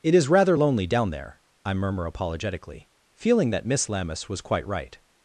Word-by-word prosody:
"It 160 +2 +5
is 165 -7 +6
rather 190 -1 +6
lonely 140 -10 +2
down 115 +1 +1
there," 70 -3 -12 0.2
I 100 - -2
murmur 95 -2 -3
apologetically, 85 -1 -7 0.2
feeling 225 - +3
that 110 - -3
Miss 130 -2 +1
Lammas 90 -6 -5
was - - -6
quite - - -3
right. - - -7
110 Hz, 185 wpm, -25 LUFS, -, 0.2 s, is